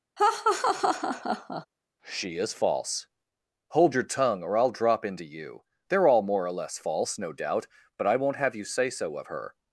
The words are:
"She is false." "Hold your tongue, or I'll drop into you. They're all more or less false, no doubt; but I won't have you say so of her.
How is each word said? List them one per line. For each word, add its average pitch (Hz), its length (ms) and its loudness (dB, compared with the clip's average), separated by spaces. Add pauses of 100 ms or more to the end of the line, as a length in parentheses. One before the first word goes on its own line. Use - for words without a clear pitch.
(2000)
"She 87 300 -6
is - 180 -2
false." - 540 0 (640)
"Hold 160 200 6
your 127 100 2
tongue, 110 400 0
or 92 140 0
I'll 120 140 4
drop 113 340 2
into 92 180 -6
you. 76 420 -12 (240)
They're 180 200 4
all 113 140 6
more 98 240 0
or 90 60 -2
less 85 260 -6
false, 87 400 -4
no 87 120 -6
doubt; 76 360 -2 (320)
but 98 80 0
I 110 100 4
won't 135 200 0
have 135 180 0
you 104 100 -8
say 127 240 -2
so 80 300 -6
of 69 100 -12
her. - 300 -10 (160)